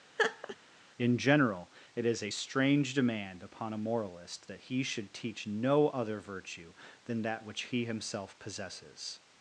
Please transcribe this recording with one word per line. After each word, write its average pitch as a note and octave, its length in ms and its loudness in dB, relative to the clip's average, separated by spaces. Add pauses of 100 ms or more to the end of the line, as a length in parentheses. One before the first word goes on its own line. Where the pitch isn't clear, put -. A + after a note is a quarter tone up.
(960)
In A#2+ 220 4
general, A2 520 6 (260)
it A#2 100 0
is A#2 160 2
a G#2 80 -4
strange C3+ 640 2
demand G#2+ 480 0
upon G#2+ 300 -8
a A2 60 -4
moralist G#2+ 720 -4
that F#2+ 120 -12
he C3 220 -2
should A2 320 -6
teach - 320 -6
no C3 420 4
other A2 320 -2
virtue F2+ 540 -12 (320)
than A2+ 160 -2
that A2 240 -4
which G#2 180 -8
he A#2+ 220 -2
himself G#2+ 520 -6
possesses. - 840 -12 (180)